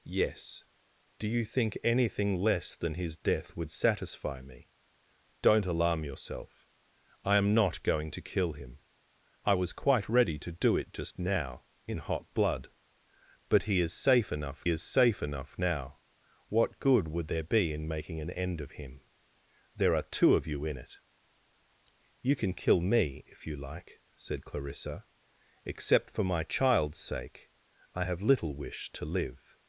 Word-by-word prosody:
"Yes. - - -2 0.6
Do 105 - -3
you 120 +1 0
think 110 -1 -1
anything 115 -5 +2
less 95 -1 +1
than 80 -2 -4
his 85 -2 -3
death - - -2
would 85 -2 -5
satisfy 65 -3 0
me? 65 -1 -18 0.7
Don't 105 -2 +5
alarm 85 -2 +1
yourself; 70 -3 -6 0.6
I 100 +1 +4
am 100 +1 +3
not 110 -4 +2
going 80 0 0
to - - -6
kill 90 -4 -1
him. 70 -4 -14 0.7
I 100 - +5
was 90 -2 0
quite 130 -8 +1
ready 115 -10 +3
to 85 - -7
do 85 - +2
it - - -3
just - - -5
now 85 -9 -2 0.2
in - - -4
hot - - -5
blood. - - 0 0.8
But - - +5
he 100 -3 +1
is 85 -1 +4
safe 125 -5 +5
enough 75 +1 -5
is 80 -2 +3
safe 120 -5 +4
enough 75 +1 -6
now. 75 -7 -2 0.5
What 115 +2 +1
good 125 -11 +4
would 80 0 -4
there 80 -1 -2
be 85 -2 +2
in 75 +1 -5
making 80 +1 -5
an 75 +3 -6
end 90 -2 -3
of 70 - -9
him? 70 -2 -13 0.7
There - - +3
are - - -1
two - - +7
of - - +1
you 75 -1 -4
in 75 -3 -3
it." - - -14 1.2
"You 140 +3 +2
can 100 -7 -1
kill 90 - +3
me, 90 - +1
if - - -18
you 75 -1 -5
like," 70 +5 -11
said - - -5
Clarissa 70 -1 -6 0.6
"Except - - +4
for - - -1
my 85 -4 0
child's 80 - +2
sake, 60 - -2 0.4
I 90 - -1
have 90 +2 -3
little 85 - +3
wish 70 - -7
to - - -4
live." - - -5
85 Hz, 165 wpm, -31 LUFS, 75-100 Hz, 1.2 s, two